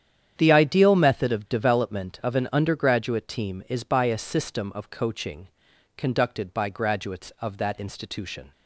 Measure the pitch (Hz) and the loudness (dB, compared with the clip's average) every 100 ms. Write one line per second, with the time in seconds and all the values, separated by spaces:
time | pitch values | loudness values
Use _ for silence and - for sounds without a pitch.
0 | _ _ _ - 160 151 151 190 196 190 | _ _ _ 2 6 8 6 6 6 6
1 | 147 127 127 110 104 117 123 120 113 101 | 4 4 -2 -2 -2 0 2 2 0 -6
2 | 92 - 123 127 127 143 156 156 139 120 | -8 -6 -4 -2 0 0 0 2 2 2
3 | 113 113 - - 101 92 - 123 117 135 | 0 -6 -6 -8 -6 -8 -8 -8 -2 0
4 | 123 110 - 165 - - 101 101 - - | 0 -2 -4 -4 -4 -6 -6 -8 -14 -6
5 | 117 104 - 73 90 _ _ _ _ - | -6 -4 -10 -12 -18 _ _ _ _ -6
6 | 135 120 123 - 92 - 101 95 107 104 | -4 0 -2 -2 -6 -4 -6 -2 -2 -2
7 | 101 92 - _ 113 101 104 - 101 - | -4 -10 -14 _ -10 -4 -6 -4 -10 -10
8 | 107 - 92 - 65 _ | -12 -10 -10 -12 -16 _